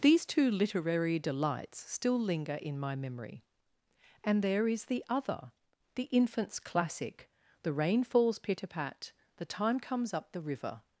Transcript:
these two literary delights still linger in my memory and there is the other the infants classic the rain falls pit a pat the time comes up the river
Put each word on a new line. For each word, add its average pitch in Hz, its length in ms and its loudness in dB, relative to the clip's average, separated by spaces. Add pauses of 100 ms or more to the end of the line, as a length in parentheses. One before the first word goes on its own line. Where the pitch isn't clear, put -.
these 320 240 8
two 277 240 2
literary 170 680 2
delights 139 600 -2
still - 400 0
linger 156 360 -2
in 143 240 -6
my 139 160 -2
memory 123 480 -8 (800)
and 208 200 2
there 202 240 2
is 226 180 -2
the 247 240 -2
other 240 420 -4 (440)
the 247 100 -4
infants 240 540 2
classic - 720 -4 (340)
the 160 100 0
rain 170 300 2
falls 233 360 2
pit - 240 -4
a 185 40 -10
pat - 440 -8 (260)
the 165 80 -8
time 220 340 -2
comes 247 340 -4
up 156 180 -6
the 180 100 -6
river 135 400 -6 (180)